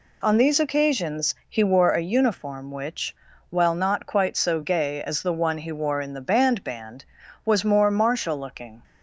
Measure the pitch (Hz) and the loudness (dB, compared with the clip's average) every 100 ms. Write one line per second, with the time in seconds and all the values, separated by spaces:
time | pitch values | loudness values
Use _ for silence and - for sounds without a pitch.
0 | _ _ 214 214 277 294 302 294 302 277 | _ _ 2 4 4 2 0 2 2 2
1 | 165 151 151 - _ - 208 185 175 170 | -2 -4 -4 -6 _ 0 4 4 4 2
2 | 170 240 262 - 143 135 139 139 139 - | 0 2 2 0 -10 -10 -10 -8 -8 -8
3 | - _ _ - _ 175 170 170 190 202 | -10 _ _ -20 _ 2 2 2 0 -2
4 | - 208 190 - - 165 147 175 143 147 | 0 0 0 0 -2 -2 0 0 0 -4
5 | - 151 185 165 165 156 160 151 151 143 | -6 -4 -2 0 -2 -2 -6 -4 -2 -2
6 | 139 139 131 220 262 226 - 117 110 123 | -4 -8 0 2 2 0 -4 -10 -12 -16
7 | - - - - - 208 214 208 208 202 | -20 -20 -20 -8 0 0 2 4 4 2
8 | 226 247 170 143 135 - 120 113 - _ | 0 0 -4 -6 -8 -12 -16 -16 -20 _